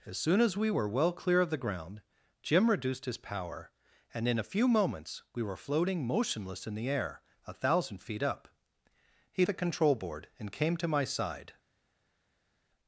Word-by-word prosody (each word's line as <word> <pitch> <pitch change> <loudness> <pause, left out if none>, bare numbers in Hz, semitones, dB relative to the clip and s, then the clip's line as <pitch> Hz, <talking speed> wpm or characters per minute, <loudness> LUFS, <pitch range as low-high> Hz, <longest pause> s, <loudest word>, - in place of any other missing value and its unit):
As - - -7
soon 185 +8 +4
as 220 -5 +3
we 220 +1 +2
were 110 - +1
well 145 +11 +3
clear 180 +1 +3
of 180 -2 +3
the 155 - -1
ground 100 -4 -6 0.4
Jim 185 +9 +5
reduced 130 - 0
his 125 -2 -3
power, 90 -4 -8 0.4
and 115 +1 -2
in 120 -1 +3
a 110 - 0
few 220 - +2
moments 185 - +1
we 120 - -3
were 100 -4 -4
floating 160 - 0
motionless 105 - -1
in 110 - -5
the 115 +5 -3
air, 140 -3 -2 0.2
a - - -9
thousand - - +1
feet - - -7
up. - - -2 0.8
He 185 - +3
the 205 - 0
control 170 -5 +3
board 120 - -8
and 105 - -8
came 155 - 0
to 170 0 -1
my 145 -3 +2
side. - - -4
145 Hz, 180 wpm, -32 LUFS, 110-180 Hz, 0.8 s, Jim